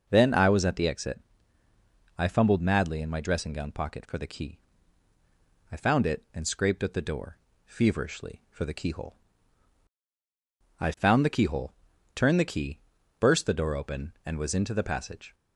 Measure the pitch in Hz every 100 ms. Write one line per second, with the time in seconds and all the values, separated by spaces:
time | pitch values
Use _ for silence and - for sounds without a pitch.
0 | _ 104 127 92 95 101 90 85 85 67
1 | - - _ _ _ _ _ _ _ _
2 | _ - 87 - 110 98 90 98 87 78
3 | 78 80 76 85 80 76 73 - 78 -
4 | - 80 71 - 73 78 _ _ _ _
5 | _ _ _ _ _ _ _ - 120 147
6 | 85 76 _ - 78 - 98 95 98 95
7 | 82 73 - - _ _ _ - 113 82
8 | 64 - - - _ - 76 - 90 78
9 | - _ _ _ _ _ _ _ _ _
10 | _ _ _ _ _ _ _ _ 82 -
11 | 101 120 147 - 90 71 67 _ _ _
12 | _ - 131 175 165 - 71 78 _ _
13 | _ _ 120 160 - 82 78 71 69 69
14 | 73 - - 80 76 92 104 107 - 67
15 | - 85 - _ _